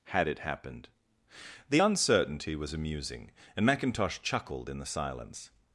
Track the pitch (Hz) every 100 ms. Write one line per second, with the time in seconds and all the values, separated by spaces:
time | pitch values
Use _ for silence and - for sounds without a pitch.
0 | - 95 78 71 78 69 67 60 - _
1 | _ _ _ - - - _ 143 208 202
2 | - 107 67 73 - 78 73 78 78 76
3 | 71 60 50 _ - - 113 139 135 113
4 | 95 - - 123 - 67 62 67 65 82
5 | 71 64 53 50 - _ _